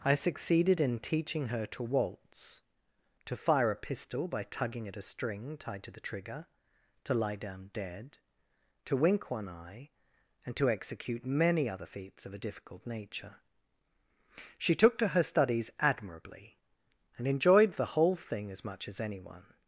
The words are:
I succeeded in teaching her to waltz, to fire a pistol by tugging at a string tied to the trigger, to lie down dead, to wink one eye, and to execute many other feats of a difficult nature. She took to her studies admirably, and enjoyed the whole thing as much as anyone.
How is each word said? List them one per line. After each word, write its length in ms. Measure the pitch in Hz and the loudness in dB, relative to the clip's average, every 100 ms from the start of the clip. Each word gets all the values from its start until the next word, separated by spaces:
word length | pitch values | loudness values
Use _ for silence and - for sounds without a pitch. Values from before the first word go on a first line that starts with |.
I 120 | 139 | 2
succeeded 640 | 143 180 - - 170 175 180 | 2 2 0 2 4 6 4
in 160 | 135 117 | 2 0
teaching 520 | - 156 156 156 127 | -2 -2 0 -4 -2
her 180 | 117 107 | -2 -4
to 160 | - | -6
waltz, 800 | 120 135 98 - _ - - - _ _ _ _ _ _ | -2 0 0 -4 _ -18 -18 -20 _ _ _ _ _ _
to 100 | - | -8
fire 340 | 123 - 143 120 | -2 2 4 4
a 60 | |
pistol 520 | - - 135 - 127 175 | 0 -4 -6 -4 -4 -4
by 140 | 127 | -4
tugging 460 | 101 - 120 120 107 | -6 -4 -4 -4 -8
at 100 | 101 | -8
a 40 | |
string 560 | - - 120 101 123 151 | -10 -6 -6 -6 -8 -10
tied 260 | - 101 | -8 -10
to 80 | - | -10
the 80 | 98 | -12
trigger, 480 | - 101 101 131 - _ _ _ _ _ | -10 -8 -8 -12 -12 _ _ _ _ _
to 100 | - | -2
lie 220 | 117 107 | 0 0
down 340 | 104 104 95 95 | -2 -8 -8 -8
dead, 460 | 110 92 90 135 - _ _ _ _ _ _ | -8 -6 -8 -12 -18 _ _ _ _ _ _
to 100 | - | -2
wink 340 | 131 160 202 - | 2 4 4 0
one 180 | 117 98 | -6 -6
eye, 440 | 85 85 107 143 _ _ _ _ _ | -10 -12 -14 -18 _ _ _ _ _
and 120 | - | -10
to 160 | 120 135 | 0 0
execute 520 | 107 - 107 - 117 | 0 -4 -8 -6 -6
many 460 | 127 139 170 170 127 | -2 2 2 2 0
other 160 | 95 | -4
feats 420 | 87 104 95 - | -10 -10 -12 -14
of 80 | 101 | -12
a 60 | 98 | -8
difficult 480 | 107 - - 92 120 | -8 -8 -16 -14 -8
nature. 540 | 113 101 - 98 - _ _ _ _ _ _ _ _ _ - - _ | -8 -8 -12 -12 -18 _ _ _ _ _ _ _ _ _ -20 -20 _
She 160 | - | 0
took 240 | 160 233 - | 6 6 6
to 100 | 202 | 2
her 140 | 170 | 2
studies 460 | 160 - 127 117 110 - | 4 4 4 2 -2 2
admirably, 760 | 147 - 98 82 - 92 101 _ _ _ _ _ _ - | 2 2 -6 -12 -14 -16 -20 _ _ _ _ _ _ -4
and 100 | 127 | -2
enjoyed 460 | 139 175 196 214 | 4 8 8 8
the 200 | - 113 | 4 0
whole 220 | - 170 | 4 4
thing 360 | 185 - 110 104 | 4 -4 -6 -4
as 120 | 95 | -8
much 240 | 107 98 - | -10 -10 -10
as 140 | 95 | -6
anyone. 520 | 110 98 90 90 90 _ | -6 -6 -10 -16 -20 _